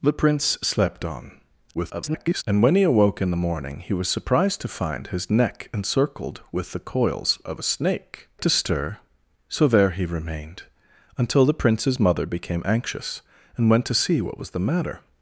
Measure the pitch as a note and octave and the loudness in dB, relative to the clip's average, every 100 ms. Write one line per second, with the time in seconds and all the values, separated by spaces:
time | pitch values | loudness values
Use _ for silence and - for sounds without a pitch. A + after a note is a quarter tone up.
0 | C#3 D3 D3+ D3 - - - - F2+ - | 0 2 2 2 -2 -2 -4 0 0 0
1 | E2+ C2+ B1+ - _ _ _ - - F2 | -8 -8 -14 -20 _ _ _ -6 -4 -6
2 | - D#3 - - - G#2 A#2+ F#3 F#3+ A2+ | -6 -4 -2 -4 0 4 4 4 4 6
3 | G#2 - F#2 F2 F2 E2 C#2 C#2+ - F2+ | 4 2 -2 0 0 -2 -6 -10 -4 -2
4 | F#2 - - C3 G3 - - - D#2+ D2 | -2 -4 0 2 2 -2 -8 -4 -4 -4
5 | - F2+ - A2 B2 - - G2+ G2 C3+ | -6 -6 0 2 2 -2 -8 -6 -2 0
6 | C#3+ - C#2 - - F2 F2 - - C3 | 0 -2 -10 -10 -6 -6 -6 -8 -6 0
7 | A2+ - - - - D#2+ - - F#3 - | 0 0 -4 -4 -6 -6 -6 -2 -2 -2
8 | _ - - _ - - - D#2 D2 G#2 | _ -20 -20 _ -2 0 0 -2 -2 -8
9 | _ _ _ _ _ - D3 A2+ G2 E2+ | _ _ _ _ _ 0 4 6 4 2
10 | E2+ E2+ E2 D#2 D2+ F2 - _ _ _ | -4 -4 -6 -8 -10 -16 -20 _ _ _
11 | _ - B2 C#3+ C3 D#3 A#2+ A2 C#3 B2+ | _ -4 0 4 4 4 2 2 0 2
12 | F#2+ E2+ D#2+ F2 - F2 F#2 A2+ - - | 2 2 -2 -6 -4 -4 0 -2 -2 -10
13 | - - _ _ _ - A2+ A2+ A2+ A2+ | -10 -12 _ _ _ 0 4 4 2 -2
14 | - D#3 F#2 - - F2+ G2+ F3 D3+ - | 0 0 -2 -8 -8 -4 -2 -2 -4 -8
15 | _ _ | _ _